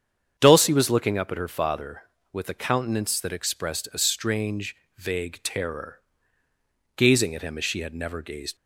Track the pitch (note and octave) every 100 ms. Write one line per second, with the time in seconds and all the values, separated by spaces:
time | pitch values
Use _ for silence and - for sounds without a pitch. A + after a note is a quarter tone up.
0 | _ _ _ _ C#3 D#3+ - C#3+ B2 A#2+
1 | A2+ G2+ F#2+ F2 F2 - D#2+ D2 C#2+ D2
2 | - _ _ F#2+ F#2 E2+ - B2+ B2 A2
3 | G#2 - F#2 F2+ - - E2+ D#2+ - F#2
4 | - - A2+ G#2+ G#2+ G#2 G2+ - _ -
5 | F#2+ F2+ F2 - - G#2 F2 D2+ D2 -
6 | _ _ _ _ _ _ _ _ _ -
7 | B2 B2+ G2 D#2+ E2 D#2 - F#2 D#2+ E2
8 | E2+ E2 D2+ D2 C#2 -